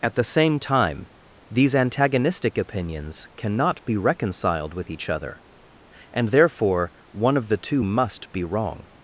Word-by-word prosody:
At 115 - 0
the 125 - +3
same 155 +4 +3
time 130 - 0 0.4
these 135 +5 +4
antagonistic 135 +1 +2
opinions 80 -6 -3
cannot 105 +1 -1
be 115 -3 -2
reconciled 90 -6 0
with 90 0 -8
each 80 - -7
other, - - -6 0.7
and 120 -1 -1
therefore 95 - +3 0.2
one 125 +7 +2
of 115 -6 -3
the 105 - +2
two 130 +8 -1
must 110 +2 -1
be 90 -2 -4
wrong. 105 +5 -5
110 Hz, 145 wpm, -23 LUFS, 90-130 Hz, 0.7 s, these